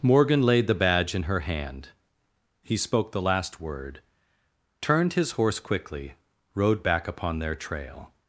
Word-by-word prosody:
Morgan 140 +2 +6
laid 120 -1 +4
the 110 - +3
badge 90 -2 +3
in 95 - -2
her 95 +3 -2
hand 70 -4 -7 0.7
he 110 - -2
spoke 110 0 0
the 100 - -4
last 95 -1 -1
word, 70 -4 -10 0.8
turned 170 +4 +2
his 175 -3 +1
horse 110 -2 0
quickly, 70 -2 -6 0.4
rode 105 +2 +1
back 85 -1 +1
upon 85 -2 -5
their 80 0 -4
trail. - - -10
95 Hz, 150 wpm, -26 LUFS, 80-120 Hz, 0.8 s, Morgan